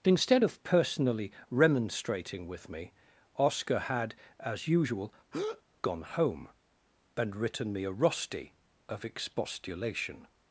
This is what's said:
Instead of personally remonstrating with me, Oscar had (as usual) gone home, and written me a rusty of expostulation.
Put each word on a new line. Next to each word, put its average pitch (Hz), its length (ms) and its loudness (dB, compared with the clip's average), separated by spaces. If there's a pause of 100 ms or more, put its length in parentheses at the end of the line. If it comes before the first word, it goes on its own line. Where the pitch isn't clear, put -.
Instead 233 400 6
of - 220 0
personally 127 680 2 (180)
remonstrating 113 960 2
with 87 220 -10
me, 85 240 -10 (420)
Oscar 135 440 2
had 117 360 -2 (240)
(as 110 260 -6
usual) 123 480 2 (680)
gone 82 200 -2
home, 82 480 -2 (680)
and 110 180 -2
written 110 380 -2
me 98 100 -4
a 98 80 -2
rusty 95 640 -2 (360)
of 110 160 -8
expostulation. - 1200 -6 (220)